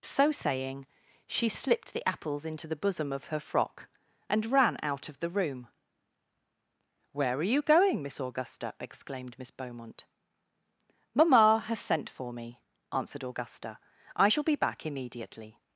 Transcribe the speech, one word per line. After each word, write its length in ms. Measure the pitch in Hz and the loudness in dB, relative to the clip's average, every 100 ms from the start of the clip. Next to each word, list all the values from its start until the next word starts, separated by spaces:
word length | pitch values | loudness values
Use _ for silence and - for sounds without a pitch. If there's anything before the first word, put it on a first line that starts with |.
So 300 | - - 294 | -2 4 4
saying, 560 | 294 156 131 135 135 135 _ _ _ _ | 4 -2 -2 -4 -8 -12 _ _ _ _
she 200 | - 233 | -2 0
slipped 460 | - - 233 - | -2 2 0 0
the 140 | - - | -4 -2
apples 360 | 180 160 147 | -2 -4 -4
into 240 | 156 156 156 | -4 -6 -4
the 80 | |
bosom 380 | 156 202 180 147 | 0 0 0 -2
of 140 | 139 - | -4 -4
her 120 | 151 | -6
frock, 480 | - 151 113 - - _ _ _ _ | 0 2 2 -4 -20 _ _ _ _
and 240 | 214 220 | -2 2
ran 260 | 269 220 143 | 4 4 0
out 280 | 147 139 - | -4 -4 -8
of 100 | 143 | -6
the 100 | 170 | -2
room. 380 | 190 165 127 120 _ _ _ _ _ _ _ _ _ _ _ _ _ _ | 0 -2 -4 -12 _ _ _ _ _ _ _ _ _ _ _ _ _ _
"Where 240 | 143 135 | -2 0
are 160 | 131 185 | 2 2
you 100 | 269 | 0
going, 400 | 302 311 392 220 | 6 6 6 2
Miss 180 | 143 - | -4 -4
Augusta?" 540 | 127 127 127 - 117 - | -4 -4 -6 -6 -8 -6
exclaimed 580 | 127 - - 131 127 120 | -12 -10 -10 -8 -8 -10
Miss 140 | 131 | -12
Beaumont. 540 | - 127 120 113 - - _ _ _ _ _ _ _ _ _ _ | -10 -10 -10 -12 -16 -20 _ _ _ _ _ _ _ _ _ _
"Mamma 520 | 240 330 247 214 220 202 | 2 6 8 8 6 2
has 120 | 226 | -4
sent 300 | - 160 - | 0 -2 -2
for 240 | - 123 | -8 -8
me," 300 | 120 117 120 _ _ _ | -6 -10 -14 _ _ _
answered 320 | 135 120 131 | -4 -4 -6
Augusta; 540 | 127 123 120 - 117 107 _ _ - | -6 -6 -8 -8 -10 -12 _ _ -14
"I 140 | - 202 | 2 2
shall 180 | 294 | 4
be 120 | 294 | 2
back 300 | 294 123 110 | 2 0 -2
immediately." 760 | 156 139 127 120 107 - 110 110 _ | -6 -6 -6 -8 -10 -12 -14 -16 _